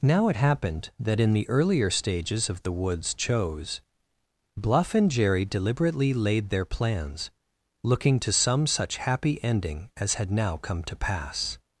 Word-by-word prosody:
Now 175 +11 +5
it 185 - +1
happened 140 - 0
that 110 -3 -1
in 110 -2 +4
the 105 -1 +1
earlier 145 - +3
stages 100 +3 0
of 90 - -7
the 90 - -3
woods 90 -1 -2
chose 90 -11 -2 0.8
Bluff 150 - +2
and 210 -3 +5
Jerry 100 -7 +2
deliberately 135 - 0
laid 105 -3 0
their 95 -2 -1
plans 85 -8 -4 0.5
looking 125 +3 +3
to 110 - -2
some 125 +8 +4
such - - +1
happy 140 +2 -1
ending 95 -5 -3
as 100 +1 +1
had 100 -2 -4
now 105 -6 0
come 85 +2 -6
to 75 - -9
pass. - - -3
110 Hz, 160 wpm, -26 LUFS, 95-135 Hz, 0.8 s, Now